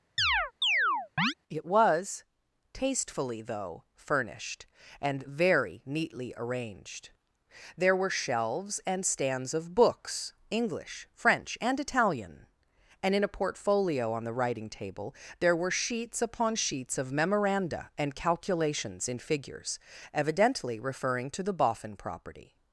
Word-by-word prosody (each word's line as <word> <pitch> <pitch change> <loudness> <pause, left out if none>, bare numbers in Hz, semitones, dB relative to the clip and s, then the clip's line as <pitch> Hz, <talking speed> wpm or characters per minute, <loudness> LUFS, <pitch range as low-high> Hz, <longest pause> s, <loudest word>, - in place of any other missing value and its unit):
It 155 -2 -6
was 195 -1 +4 0.5
tastefully 145 - -2
though 110 -3 -8
furnished, - - -3 0.3
and 140 -1 -2
very 160 +7 +3
neatly 135 -4 -5
arranged. 120 -4 -7 0.7
There 185 +2 +6
were 190 +1 +1
shelves 170 - -1
and 190 0 -1
stands 130 -2 0
of 165 +2 -4
books, 240 - +3 0.2
English, 230 +1 -4
French, - - +3
and 255 +4 +1
Italian; 180 - 0 0.5
and 190 +1 +3
in 200 0 +3
a 200 - -1
portfolio 190 - +1
on 115 0 -4
the 115 0 -5
writing 120 -3 -2
table 100 -4 -10 0.3
there 175 0 +5
were 180 +2 -1
sheets 235 +4 -1
upon 225 -1 0
sheets 135 - -1
of 135 -2 -3
memoranda 195 +3 +1
and 145 -2 -2
calculations 160 - -1
in 125 -1 -5
figures, 150 -1 -4 0.3
evidently 155 - +2
referring 130 0 -2
to 190 - -6
the 205 +1 -1
Boffin 110 - 0
property. - - -12
155 Hz, 120 wpm, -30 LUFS, 125-195 Hz, 0.7 s, There